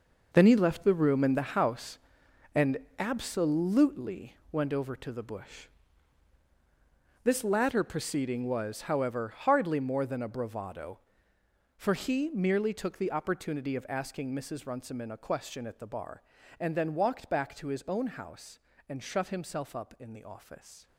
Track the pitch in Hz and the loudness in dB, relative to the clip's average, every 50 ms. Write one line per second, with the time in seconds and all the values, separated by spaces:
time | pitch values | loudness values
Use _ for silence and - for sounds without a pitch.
0 | _ _ _ _ _ _ - 170 180 214 247 214 185 165 160 - - 202 190 165 | _ _ _ _ _ _ 8 10 10 10 10 8 6 2 2 4 4 4 6 6
1 | 156 147 139 135 139 131 131 139 139 - - 202 165 117 117 - - - - - | 6 4 6 6 4 4 4 2 0 -2 0 2 2 2 0 -4 -12 -14 -16 -18
2 | _ _ _ _ _ _ _ _ - - _ 147 147 135 135 - - - _ - | _ _ _ _ _ _ _ _ -20 -2 _ 2 2 2 0 -2 -6 -12 _ -4
3 | 185 220 262 226 - - - 196 170 151 151 160 175 185 202 254 294 277 285 - | -2 -2 -2 -4 -6 -6 -2 0 2 2 2 2 2 2 6 6 6 4 4 -4
4 | 123 113 185 - - 135 - _ _ - - 156 147 139 143 143 131 135 123 - | -8 -8 -8 -8 -12 -16 -18 _ _ -4 -2 -2 0 0 0 -2 -2 -4 -8 -8
5 | - 143 117 120 110 117 110 95 - - - - - - _ _ _ _ _ _ | -8 -8 -8 -8 -8 -8 -10 -12 -12 -14 -18 -20 -20 -20 _ _ _ _ _ _
6 | _ _ _ _ _ _ _ _ _ _ _ _ _ _ _ _ _ _ _ _ | _ _ _ _ _ _ _ _ _ _ _ _ _ _ _ _ _ _ _ _
7 | _ _ _ _ _ 233 254 - - 202 196 214 240 269 247 220 175 - - 160 | _ _ _ _ _ 2 2 2 0 0 2 2 2 2 2 0 0 0 -4 -6
8 | - - - 147 131 123 123 120 123 123 127 117 107 107 107 - - - 156 139 | -4 -2 -2 -2 0 0 -2 -2 -2 -2 -2 -2 -2 -4 -6 -8 -4 -2 0 0
9 | 131 123 117 123 113 110 - - - 262 277 285 214 170 156 143 135 131 131 139 | 0 0 -2 -4 -6 -6 -8 -2 2 4 4 4 4 2 0 0 0 0 0 -2
10 | 139 127 135 123 123 113 113 131 120 110 107 110 98 95 87 85 78 82 95 - | -2 -2 -2 -4 -4 -4 -4 -4 -6 -4 -4 -6 -6 -6 -8 -10 -10 -10 -12 -14
11 | _ _ _ _ _ _ _ _ _ _ _ _ _ _ _ _ - 208 190 - | _ _ _ _ _ _ _ _ _ _ _ _ _ _ _ _ 0 0 0 0
12 | - - 262 269 285 330 320 202 180 185 196 202 214 220 208 - - 180 - - | 0 0 0 0 0 -2 0 0 2 4 2 2 2 0 -2 -2 -4 -6 -2 -2
13 | 190 175 143 151 - - 180 180 - - 156 143 131 139 135 127 127 - 135 131 | -2 -2 -2 -2 0 -2 -4 -2 -2 -4 -4 -2 -2 -2 -2 -2 -4 -4 -4 -4
14 | 135 - - - 139 131 131 139 135 - 156 143 - 135 123 127 - - 131 123 | -4 -6 -8 -8 -6 -4 -4 -6 -6 -6 -10 -10 -8 -8 -8 -8 -8 -8 -8 -8
15 | 117 113 110 - - - 180 143 - - - 139 120 113 98 _ 117 101 117 113 | -6 -8 -10 -12 -2 -2 -2 -2 -2 -8 -10 -8 -8 -8 -10 _ -12 -8 -8 -8
16 | - - - - _ _ _ _ - - - _ 170 165 160 170 160 160 156 156 | -8 -8 -12 -16 _ _ _ _ -20 -20 -8 _ -4 -2 0 0 -2 0 0 2
17 | 196 233 262 - - - 175 147 139 - - - - 143 139 135 - - 185 220 | 0 0 0 -4 -4 -2 0 0 0 -2 -8 -10 -6 -4 -4 -4 -4 -4 -2 -2
18 | 262 226 - - 98 82 - - - - - _ _ _ _ - _ - 143 131 | -2 -4 -6 -8 -12 -12 -14 -18 -18 -20 -20 _ _ _ _ -20 _ -10 -10 -10
19 | - - - 196 185 - 196 185 165 - - 156 139 - - 123 104 _ - _ | -10 -2 -2 -2 -2 0 -4 -8 -6 -6 -6 -8 -8 -6 -8 -10 -10 _ -14 _
20 | 127 113 110 107 - 104 98 101 - - - - - - - - - _ _ | -16 -14 -14 -14 -14 -16 -16 -16 -16 -18 -20 -18 -18 -20 -20 -20 -20 _ _